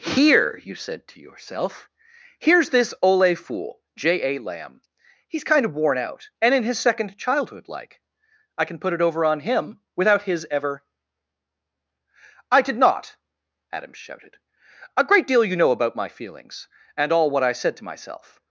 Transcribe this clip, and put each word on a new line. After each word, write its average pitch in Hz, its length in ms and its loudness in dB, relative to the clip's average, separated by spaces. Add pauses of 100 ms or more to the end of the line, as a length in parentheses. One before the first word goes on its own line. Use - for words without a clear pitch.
'Here,' 247 600 2
you 95 100 -12
said - 360 -10
to - 100 -20
yourself, 92 680 -10 (520)
'here's 339 320 2
this 240 200 2 (120)
ole 185 320 4
fool 92 460 -8 (140)
J 139 420 -2
A 127 40 -10
Lamb; 82 400 -12 (460)
he's - 260 -4
kind 294 100 4
of 170 120 -4
worn 147 240 0
out - 320 -8 (100)
and 247 140 4
in 254 80 0
his 233 160 -4
second 220 400 -2
childhood 247 480 -4
like; 69 340 -12 (560)
I 160 80 0
can 170 140 -12
put 185 140 -2
it 165 80 -2
over 165 220 2
on 156 180 2
him, 180 380 -4 (160)
without 202 280 2
his 165 260 -4
ever'" 143 340 -4 (1700)
"I 262 120 6
did 247 160 -4
not!" 202 360 2 (560)
Adams - 280 -12
shouted. - 400 -20 (580)
"A 277 60 2
great 370 240 2
deal 240 180 2
YOU 185 100 -4
know 165 140 4
about 117 260 0
my 101 140 -6
feelings - 580 -16 (300)
and 151 140 0
all 165 180 4
what 135 140 0
I 123 80 2
said 156 260 -4
to 104 120 -12
myself! - 500 -16 (100)